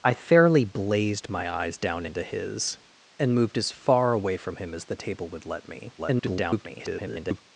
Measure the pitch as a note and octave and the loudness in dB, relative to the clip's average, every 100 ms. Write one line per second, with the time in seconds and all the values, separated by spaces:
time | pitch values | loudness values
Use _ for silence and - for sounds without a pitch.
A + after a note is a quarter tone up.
0 | B2+ B2+ - E3+ E3+ D#3 G#2+ G2+ G2 G#2 | 0 0 6 8 8 6 4 -2 0 2
1 | G#2+ G#2 - F#2 F2 E2+ E2+ - F#2+ E2+ | 2 -2 -4 -4 -4 -4 -4 -4 -4 -4
2 | E2 E2+ E2 G2+ G2 G#2+ - - - _ | -6 -6 -6 -6 -6 -4 -6 -6 -18 _
3 | _ - C3 A#2+ A2+ A#2+ G#2 - - B2 | _ -2 2 2 2 0 -4 -2 4 4
4 | B2 A2+ G2 F#2 - E2+ F#2 E2+ - G2+ | 4 2 0 -2 -6 -8 -8 -10 -8 -8
5 | - F#2 E2+ E2 D#2+ E2 - E2 - - | -6 -6 -8 -10 -8 -10 -10 -14 -14 -8
6 | - B2 - F#2 F2 E2+ - - - - | 0 0 0 -2 0 0 -4 -10 -8 -6
7 | - E2 D#2+ - _ | -8 -6 -4 -6 _